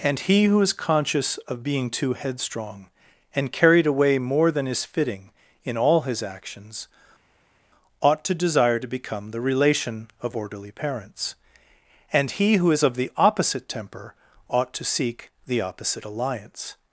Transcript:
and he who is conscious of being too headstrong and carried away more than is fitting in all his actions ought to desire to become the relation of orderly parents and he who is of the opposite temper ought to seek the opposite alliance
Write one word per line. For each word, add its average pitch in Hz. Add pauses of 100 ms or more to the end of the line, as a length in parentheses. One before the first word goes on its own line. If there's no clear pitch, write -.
and 143
he 202
who 208
is 196
conscious 151 (100)
of 120
being 131
too 131
headstrong 110 (480)
and 139
carried 170
away 139
more 135
than 143
is 127
fitting 101 (340)
in 120
all 143
his 123
actions 101 (1160)
ought 147
to 190
desire 147
to 120
become 110
the 113
relation 131 (140)
of 117
orderly 104
parents 120 (760)
and 143
he 208
who 175
is 151
of 127
the 127
opposite 170
temper 104 (340)
ought 127
to -
seek - (140)
the 123
opposite 98
alliance 110 (160)